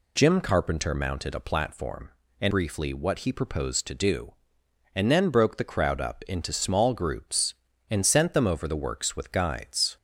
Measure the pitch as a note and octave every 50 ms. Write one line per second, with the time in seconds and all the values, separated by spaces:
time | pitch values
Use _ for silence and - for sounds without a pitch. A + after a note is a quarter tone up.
0 | _ _ _ - - D#3+ F3+ F#3+ - - G2 F2 D#2+ - E2 D#2 - E2 C#2+ C#2
1 | C#2 C2 C#2 C2+ - C#2+ - - - - - D#2 D2+ - - - - A#1+ - -
2 | - - _ _ _ _ _ _ - G2+ G2 G2 E2+ D#2 - - D2+ C#2 C2+ C2+
3 | D2 F#2 F2+ - - C3 B2+ - C3 - - D#2 C#2 C2 B1+ - - - C#2 -
4 | - G2+ E2+ A#1+ A#1 - _ _ _ _ _ _ _ _ _ _ _ _ _ F#2+
5 | G2 A2+ D3 F3+ G3+ F#3 B2+ A#2 A2 G#2+ - - - - - - D#2+ C#2+ C#2 C2+
6 | C2 A#1 - - - - F#2+ F2 - - - - - - F#2 G2 A2+ B2+ A#2+ G2
7 | F2+ D#2 C2 - - _ - - - - - _ _ _ _ _ _ _ A2+ G2+
8 | F#2+ - - D3 E3 F3 - D#3+ B2+ F#2+ E2+ D2+ - D2+ D#2 D2+ C#2 A#1+ A1+ -
9 | - - - D2+ D2+ - - F#2+ F2+ E2 C2 - - _ - - - - - _